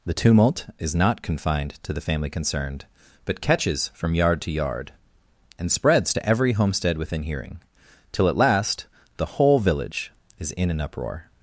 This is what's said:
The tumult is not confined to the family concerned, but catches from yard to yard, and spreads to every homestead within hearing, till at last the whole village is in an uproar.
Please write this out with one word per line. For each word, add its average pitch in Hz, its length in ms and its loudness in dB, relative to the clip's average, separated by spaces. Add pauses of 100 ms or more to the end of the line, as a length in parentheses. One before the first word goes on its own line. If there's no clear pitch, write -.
The 85 120 -4
tumult 113 500 6 (140)
is 80 160 -6
not 95 260 2
confined 73 640 -4
to 80 100 -6
the 73 80 -4
family 76 280 -2
concerned, 71 560 -6 (400)
but - 140 -4
catches 95 540 -2
from 82 220 -2
yard 85 260 2
to 87 100 -8
yard, 71 420 -4 (680)
and 87 120 -2
spreads 143 420 2
to - 120 -4
every 120 280 2
homestead 95 440 0
within 78 260 -4
hearing, 76 360 -8 (540)
till 95 160 4
at 67 80 0
last 104 500 2 (300)
the - 220 -4
whole 143 200 6
village 76 540 -2 (260)
is 82 140 -8
in 90 180 0
an 78 80 -2
uproar. 67 500 -6 (140)